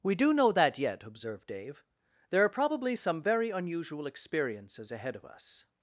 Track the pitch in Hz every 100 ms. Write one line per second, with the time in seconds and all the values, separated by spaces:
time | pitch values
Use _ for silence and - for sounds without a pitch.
0 | 190 196 285 302 247 185 151 127 135 95
1 | 110 110 113 101 - 98 113 147 _ _
2 | _ _ _ 185 208 247 294 302 254 240
3 | 185 165 175 226 226 185 180 170 160 151
4 | 147 - - 160 135 104 101 - 107 113
5 | 123 110 - - - - - _